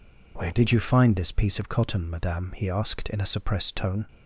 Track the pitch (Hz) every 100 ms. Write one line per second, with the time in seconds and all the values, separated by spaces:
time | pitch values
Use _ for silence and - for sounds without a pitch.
0 | - - - - 87 101 117 117 - 127
1 | 123 101 87 - 104 - - - 113 101
2 | 85 85 92 85 92 - 98 92 110 -
3 | - 104 98 104 - 104 - - 98 98
4 | 107 -